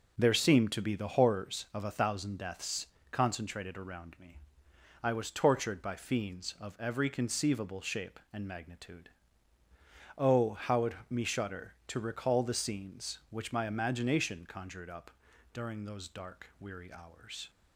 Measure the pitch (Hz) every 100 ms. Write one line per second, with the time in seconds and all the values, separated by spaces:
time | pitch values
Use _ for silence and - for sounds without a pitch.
0 | _ - 117 107 - 135 110 117 104 101
1 | 104 - 123 98 - - - 104 101 -
2 | 110 101 101 98 92 - - - - _
3 | _ - 120 110 104 107 95 87 92 87
4 | 82 - 90 73 - _ - - - -
5 | 120 113 107 - 151 131 - 92 98 90
6 | - 127 101 90 90 - 104 - 117 120
7 | 139 135 120 - 151 120 98 95 - 110
8 | 90 - _ 107 98 90 85 87 - 87
9 | 85 _ _ _ _ _ _ - - -
10 | - - 135 127 113 107 - 123 117 -
11 | - 120 110 - 104 92 - - - 120
12 | 113 - 131 123 120 117 - 101 98 87
13 | - - _ 110 - 117 110 110 117 120
14 | 120 156 - 87 87 - 92 92 87 87
15 | - _ _ - - - 117 110 104 104
16 | 90 - 92 85 - _ 98 92 90 85
17 | 85 85 - - - _ _